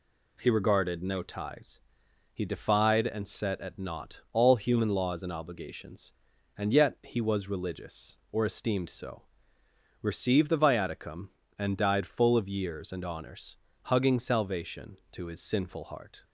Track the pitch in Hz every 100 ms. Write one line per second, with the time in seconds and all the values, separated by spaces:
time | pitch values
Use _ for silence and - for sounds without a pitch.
0 | _ _ _ _ 123 110 98 98 90 87
1 | 92 95 90 - 76 - - - _ _
2 | _ _ _ - 98 101 - 104 110 110
3 | 113 107 98 - 101 95 90 92 95 80
4 | - - _ 113 123 123 - 120 110 98
5 | 92 87 90 82 82 82 76 - 71 -
6 | - _ _ _ _ - 104 135 139 -
7 | - 123 110 104 98 95 90 80 - -
8 | - - _ 110 107 - 117 101 90 -
9 | 65 - _ _ _ _ _ _ _ _
10 | 107 - - 135 147 156 147 117 92 80
11 | 85 82 87 _ _ - 101 98 101 101
12 | 95 - 120 120 98 98 90 78 - 95
13 | 90 82 62 - - - _ _ - 127
14 | 131 127 - 117 95 92 82 - - 98
15 | _ - 87 85 - 104 90 - - 78
16 | - - _